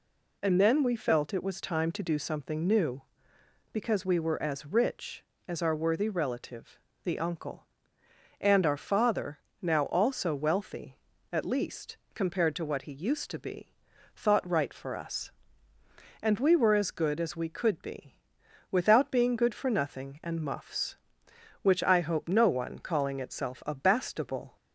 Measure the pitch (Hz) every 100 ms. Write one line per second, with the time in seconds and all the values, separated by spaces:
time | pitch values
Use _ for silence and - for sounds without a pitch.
0 | _ _ _ _ 202 180 208 294 254 233
1 | - 160 151 190 196 185 - 160 160 -
2 | 170 151 - 151 - 156 175 220 151 131
3 | _ _ _ _ _ _ _ 220 - 208
4 | 185 175 160 156 151 139 147 208 226 -
5 | - - _ _ - 170 165 156 160 165
6 | 220 185 143 120 - 120 - - _ _
7 | - - 170 175 139 - _ _ _ _
8 | _ _ _ _ 202 196 165 143 - 202
9 | 240 160 - 151 _ _ 175 160 147 175
10 | 226 - 175 143 151 185 - 123 127 -
11 | _ _ _ 170 175 269 214 - - -
12 | _ - 185 185 165 147 151 139 151 139
13 | 190 294 - 147 139 - - _ _ _
14 | - - 214 208 180 170 139 - 135 101
15 | 78 - - _ _ _ _ _ _ -
16 | - - 220 214 285 330 220 208 196 -
17 | 156 151 165 165 165 - 233 165 101 -
18 | - _ _ _ _ - _ 185 175 220
19 | 277 254 247 240 233 - 262 202 143 -
20 | 139 139 170 165 151 135 - - - -
21 | _ _ _ - - - 202 185 - 180
22 | 156 160 - 202 220 127 123 127 - 160
23 | 139 139 123 - 131 127 - 135 190 233
24 | - - 139 131 135 _ _